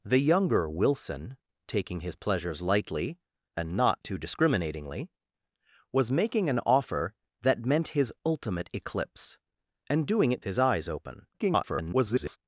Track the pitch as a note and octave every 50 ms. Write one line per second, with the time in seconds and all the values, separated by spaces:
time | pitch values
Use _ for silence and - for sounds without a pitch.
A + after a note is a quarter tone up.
0 | _ G2+ B2 C3 C#3+ D3 E3 F#3+ G3+ D#3 A#2 F#2+ E2 D#2 D#2 E2 G2+ C3 C#3+ -
1 | - - D2+ C2+ D#2 A2+ C3 _ _ _ _ _ _ - - G#2 F#2 - F2+ E2+
2 | D2+ F2+ - _ - G#2 G2 F2 E2 F2+ D#2 D2+ F2+ F2+ G2 G#2+ - - E2 D2+
3 | E2+ C3 E3+ _ _ _ _ _ _ _ _ E2+ E2 E2 F2 G#2 B2+ A#2 - _
4 | - - G2+ E2 - - - - D#3+ D#3+ B2+ F#2 E2+ D#2 D2 D#2 D2 C#2+ D2 F#2+
5 | D#3+ - _ _ _ _ _ _ _ _ _ _ _ _ _ _ _ _ - C3+
6 | B2+ A2 C3 D#3 G3+ A3+ - A3 F#3+ D#3 B2+ A#2+ - - B2+ C#3 C3+ - F2+ C#2+
7 | D#2 G2 _ _ _ _ _ _ - C3 C3 G2 A2+ B2 C#3+ D#3+ D#3+ - - D3
8 | C#3 G#2+ - _ _ D#3+ D#3+ - - A2 F#2 F2 F2 - - F#2+ _ - - G2
9 | D2+ - _ - - - - _ _ _ _ _ _ _ _ _ _ _ C#3+ D#3+
10 | D3+ C#3 G#3+ A#3 E3 A#2+ B2 - - G2+ F#2 A2+ B2+ C3 A2 E2+ D2+ F2 D#2 C#2+
11 | _ C2+ C2 - - _ _ _ - F#3+ E3+ G2+ - - D#2 C#2+ D#2+ D#2+ F#2 B2+
12 | B2 G2+ A2 B2+ - - - - _